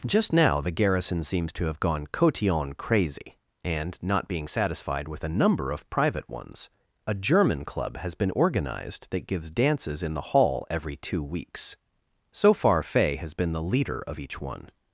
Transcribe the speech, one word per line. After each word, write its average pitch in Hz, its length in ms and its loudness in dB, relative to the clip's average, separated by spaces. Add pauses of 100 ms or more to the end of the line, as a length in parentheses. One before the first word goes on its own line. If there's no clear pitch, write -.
Just 202 280 4
now 123 280 6
the 85 100 -2
garrison 92 500 2
seems 82 320 -2
to 90 120 -2
have 80 140 -4
gone 78 280 -2
cotillon 87 680 2
crazy, 90 640 -2 (260)
and 82 380 -4
not 95 260 0
being 78 200 -4
satisfied 76 600 -2
with 78 160 -8
a 80 60 -4
number 92 420 0
of 73 200 -8
private 139 360 -2
ones, - 440 -8 (340)
a 107 80 -2
german 107 500 2
club 64 340 -6
has 82 180 -6
been 95 160 0
organized 76 800 -2
that 92 160 -4
gives 82 240 -4
dances 117 500 0
in 78 140 -2
the - 180 -6
hall 78 380 4
every 76 240 -4
two - 260 -4
weeks. - 540 -4 (560)
So 208 200 6
far 98 300 4
Faye 78 360 2
has 78 180 -8
been 85 160 0
the 80 100 -2
leader 92 460 0
of 76 120 -8
each - 220 -10
one. 60 300 -8 (240)